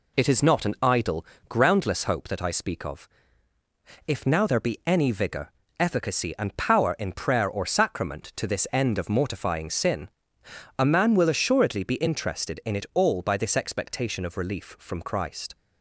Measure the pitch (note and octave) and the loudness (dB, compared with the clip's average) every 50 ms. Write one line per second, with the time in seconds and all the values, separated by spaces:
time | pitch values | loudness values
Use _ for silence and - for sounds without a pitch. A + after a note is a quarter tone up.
0 | _ _ _ - B2+ - C3 - C#3+ D#3+ D3+ - - G#2 G#2 _ - B2+ B2 A#2+ | _ _ _ 0 2 4 4 4 4 4 4 4 2 -4 -2 _ 2 2 4 4
1 | A2+ - E2 D#2+ - - - _ _ _ - A2+ B2 D#3 G3 G3 - G#2+ F2 - | 2 0 -2 -4 -6 -10 -20 _ _ _ 2 4 6 6 6 4 2 0 -2 -2
2 | - - F#2 D2 _ - F#2+ - F2+ F2 E2+ - - F#2+ E2+ - - D2+ C#2+ - | 0 -2 -2 -2 _ -6 -6 -4 -2 -4 -4 -4 -4 -4 -6 -4 -6 -8 -8 -10
3 | - _ _ _ _ _ _ _ _ _ _ _ _ _ _ _ _ - - - | -16 _ _ _ _ _ _ _ _ _ _ _ _ _ _ _ _ -20 -20 -14
4 | _ - D3 - - C3 D3 F3+ G#3+ G3+ C3 A2+ - A#2+ A2 - _ E3 F3+ F3 | _ -4 -4 -2 2 2 2 2 2 2 2 0 0 -2 -4 -4 _ 0 2 2
5 | D3 C3 A2 F#2+ G#2 E2+ - C#2+ D2 - _ _ _ _ _ - F3 F3 - A#2+ | 2 2 2 0 -2 -2 -2 -6 -8 -10 _ _ _ _ _ -4 -2 -2 -2 -2
6 | - - - - - E2+ D2+ - G#2 G2 - - - - A3 G#3+ C3+ F2 F2 - | -4 -4 -6 -4 -6 -6 -6 -4 -6 -6 -4 -6 0 2 4 4 4 2 0 -2
7 | G#2 F#2+ - - - - C3 A#2+ G#2 F#2+ - G2+ F#2 - - - - - _ - | -6 -6 -6 -4 -2 0 2 2 0 0 -2 -4 -4 -2 0 0 0 0 _ -6
8 | G#2+ D2+ C#2 D#2 - - _ - - F#2+ G2+ F#2+ - - - C3 C3+ B2+ G#2+ F#2+ | -6 -6 -6 -10 -14 -16 _ -8 -4 -4 -2 -4 -4 -2 0 0 0 2 0 -2
9 | F2 - G#2 A#2+ A#2+ - - - - F#2 E2+ D#2+ D#2+ D#2+ - - - F3+ C3+ D#2 | -2 0 0 0 0 0 -4 -4 -4 -4 -4 -4 -4 -6 -6 -2 0 0 -2 -2
10 | - - _ _ _ _ _ _ _ - - - - - _ - C3 C#3 D#3 F3+ | -8 -14 _ _ _ _ _ _ _ -20 -20 -20 -20 -12 _ 2 4 4 4 4
11 | G#3 A#3 A3 F#3+ F3 D#3+ D3 - - - C4 C4+ G#3 B2 - G#2 F#2+ - B2+ - | 4 4 6 6 4 4 2 0 2 2 4 4 4 2 2 -4 -2 -2 -2 -2
12 | - A#2 - - - F2+ D#2+ - - - D#2+ D2+ _ A2+ G2+ G2+ - - _ E3 | 0 -2 -2 -2 -4 -6 -6 -6 -8 -8 -8 -6 _ -4 -4 -4 -6 -2 _ 2
13 | F#3+ E3+ G#2 F2+ - - G2+ G2+ A2 - - C3+ - - - - - - - - | 2 2 2 0 0 -2 -2 0 -2 -2 -2 -2 -4 -4 -8 -8 -8 -8 -6 -6
14 | B2 G#2+ - - F2+ F2 - G2 F2 F#2 G2+ F2+ - - - _ - - F#2+ E2+ | -6 -4 -4 -4 -6 -6 -4 -4 -4 -4 -4 -6 -8 -14 -20 _ -12 -10 -8 -8
15 | - - - G2+ F2 D2+ - - - - - _ _ _ _ _ | -6 -4 -4 -4 -4 -4 -8 -12 -14 -14 -16 _ _ _ _ _